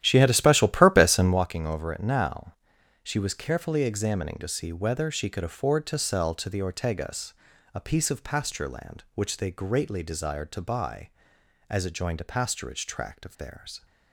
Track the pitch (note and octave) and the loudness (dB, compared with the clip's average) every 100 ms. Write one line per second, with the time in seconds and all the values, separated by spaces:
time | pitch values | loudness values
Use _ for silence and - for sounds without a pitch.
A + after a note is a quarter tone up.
0 | - B2+ C3 A#2+ D#3 D3 G#2+ - F#3 F#3 | 6 6 6 8 6 6 4 8 8 10
1 | E2+ - F#2 F#2 F2+ E2+ D#2 D#2 E2 - | 8 6 6 4 0 -4 -4 -4 -4 -4
2 | G#2 C3+ D#2 - - _ _ _ _ _ | -2 0 0 -4 -16 _ _ _ _ _
3 | - G#2+ G2 - - E3+ - D#3 C3 G2+ | -4 -2 -2 -4 -4 -4 0 0 0 0
4 | G#2+ G2+ D2+ D2 - - E2+ E2+ G#2+ B2+ | 0 0 -2 -6 -8 -6 -6 -2 -2 0
5 | D#3 - G2+ - E2+ - C3+ D#3 D3+ D3 | -2 -4 -4 -4 -6 -2 0 0 -2 -4
6 | - F#2+ E2 E2 G2+ G2 F#2 - B2 F#2 | -2 0 0 -2 -6 -4 -4 -2 -2 -2
7 | - - - - - - _ - - D#3+ | -6 -8 -12 -16 -20 -20 _ -12 -2 -2
8 | D3+ C#3+ - D3 - - C#2 B1 - - | 0 -4 -4 -4 -4 -6 -8 -8 -14 -18
9 | - - G2+ - G2 - F#2+ B2+ C#3+ F#2+ | -10 -4 -4 -2 -6 -4 -2 0 0 -6
10 | E2 D2+ D#2 D2 D2+ - F2 A#2+ D2 G#1 | -6 -6 -4 -6 -6 -8 -6 -4 -6 -8
11 | - _ _ _ _ _ _ G#2 F2+ E2 | -18 _ _ _ _ _ _ -4 -2 -4
12 | F2 E2 - B2 B2 - B1 B1+ - - | -4 -4 -4 -4 -4 -4 -8 -10 -10 -8
13 | G#1 - - - C2+ - - - _ _ | -10 -12 -18 -14 -14 -14 -16 -18 _ _
14 | _ | _